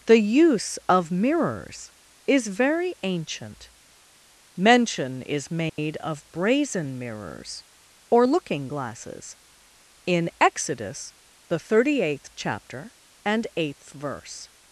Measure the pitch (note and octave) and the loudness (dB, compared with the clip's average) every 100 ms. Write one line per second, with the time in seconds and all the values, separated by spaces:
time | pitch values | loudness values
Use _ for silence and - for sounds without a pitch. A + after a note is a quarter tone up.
0 | - A3+ G#3 B3+ E4+ G#3+ - - - F3+ | 8 6 6 6 6 4 -2 -6 2 2
1 | E3 F3+ A#3+ E4 F#3+ G#2 - - - _ | 2 0 2 2 0 -4 -10 -16 -20 _
2 | _ _ - C4+ G#3+ F#3+ C4 E4 F4+ E4+ | _ _ 2 2 2 0 0 0 -4 -6
3 | F#3+ F3+ D#3 - G#2+ G#2 - _ _ _ | -4 -4 -6 -10 -12 -16 -20 _ _ _
4 | _ _ _ _ _ - G3+ A#3+ A3+ - | _ _ _ _ _ 2 6 6 4 -2
5 | C3 C3 - C#3+ - E3 D#3+ - D3+ D#3+ | -6 -6 -4 -6 -4 -4 -4 -4 -6 -6
6 | - D3 - D#3+ G3 C#4 C#4+ F#3+ C#3+ B2+ | -8 -8 -10 -2 2 2 0 -4 -6 -8
7 | B2 G#2+ F2+ A#1+ - - - _ _ _ | -10 -10 -12 -12 -14 -16 -18 _ _ _
8 | _ A#3 B3 E4+ - D#3 C3 C#3+ B2 A2 | _ 4 4 2 -2 -6 -6 -6 -8 -10
9 | - - - - _ _ _ _ _ _ | -14 -16 -16 -20 _ _ _ _ _ _
10 | - F3 E3+ - F4+ - - C3 G2+ C3 | -2 0 -2 2 0 2 -8 -6 -8 -10
11 | - _ _ _ _ E3 - A3 B3+ C#4+ | -16 _ _ _ _ -6 2 2 4 0
12 | E3 C#3 - - E3+ G#2+ - B2 A3 _ | -2 -4 -12 -8 -6 -6 -10 -16 -16 _
13 | _ _ G#3 A3 G#3+ - D#3 C#3 - C#3 | _ _ -2 -2 -2 -4 -4 -6 -18 -10
14 | C#3+ F#2+ - - - _ _ | -8 -8 -14 -18 -20 _ _